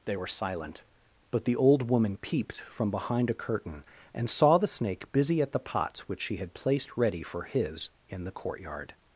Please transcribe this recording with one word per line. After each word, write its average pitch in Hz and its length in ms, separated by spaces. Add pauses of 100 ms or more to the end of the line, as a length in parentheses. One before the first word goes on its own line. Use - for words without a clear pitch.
They 101 120
were 92 100
silent, 87 580 (460)
but 113 140
the 120 120
old 131 340
woman 110 260
peeped - 460
from - 300
behind 120 400
a - 100
curtain, 82 420 (320)
and 117 160
saw 156 260
the 190 120
snake - 440
busy 147 300
at 139 120
the - 60
pots - 480
which 92 140
she - 160
had 87 160
placed - 460
ready 92 240
for 87 220
his 87 440 (180)
in 92 160
the 92 80
courtyard. 78 600 (220)